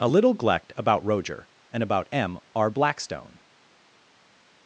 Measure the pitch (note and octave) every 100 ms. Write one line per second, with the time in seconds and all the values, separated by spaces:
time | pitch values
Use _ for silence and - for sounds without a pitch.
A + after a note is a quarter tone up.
0 | A#2+ E3+ B3 A3+ A2+ E2+ - - A2+ G#2
1 | G2+ G#2+ F2 D2+ - _ _ A#2 A2 G2
2 | F2 C#3 F#2+ F2+ _ A2 A2 G#2+ D3 -
3 | - - - - _ _ _ _ _ _
4 | _ _ _ _ _ _